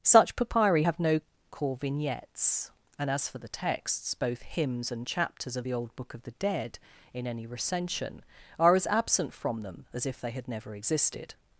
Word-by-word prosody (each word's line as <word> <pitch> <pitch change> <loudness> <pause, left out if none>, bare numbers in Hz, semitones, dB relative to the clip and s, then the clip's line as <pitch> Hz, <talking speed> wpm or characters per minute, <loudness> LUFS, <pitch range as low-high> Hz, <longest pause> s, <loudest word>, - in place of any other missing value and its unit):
Such 225 -2 +10
papyri 210 -9 +4
have 170 +2 +2
no 160 -2 +4 0.3
core 135 -3 -3
Vignettes, 140 0 -1 0.3
and 145 -1 -1
as 140 +1 +1
for - - -10
the - - -13
texts, - - -1
both 120 +1 -3
hymns 125 -6 -2
and 120 0 -6
Chapters 135 -6 -2
of 125 0 -5
the 130 -1 -3
old 120 -1 -4
Book 130 - -11
of 120 - -13
the 125 - -10
Dead 185 - -3 0.3
in 125 0 -6
any 115 -2 -5
Recension 175 +9 -3 0.4
are 170 +2 +9
as 185 - +2
absent 205 -7 +3
from 115 -2 -4
them 95 -4 -11
as 125 +2 -2
if 130 - -4
they 120 -1 -5
had 125 0 -8
never 110 -3 -7
existed. 145 +9 +1
130 Hz, 185 wpm, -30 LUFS, 120-170 Hz, 0.4 s, Such